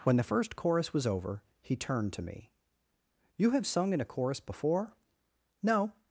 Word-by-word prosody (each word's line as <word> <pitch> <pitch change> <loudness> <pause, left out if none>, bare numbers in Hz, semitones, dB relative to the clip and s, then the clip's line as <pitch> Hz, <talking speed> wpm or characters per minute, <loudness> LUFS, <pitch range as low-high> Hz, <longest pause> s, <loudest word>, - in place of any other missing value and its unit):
When 130 -1 +6
the 120 - +4
first 230 - 0
chorus 170 -1 +1
was 150 -4 +1
over, 100 -1 -2 0.2
he 130 - -2
turned 115 -4 -2
to - - -7
me: 85 0 -11 0.9
"You 225 +6 +5
have 275 -6 +2
sung 185 +2 +2
in 165 - +1
a - - -3
chorus 130 +2 -2
before?" 175 +9 -1 0.7
"No." 215 -1 +3
150 Hz, 175 wpm, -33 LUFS, 120-195 Hz, 0.9 s, When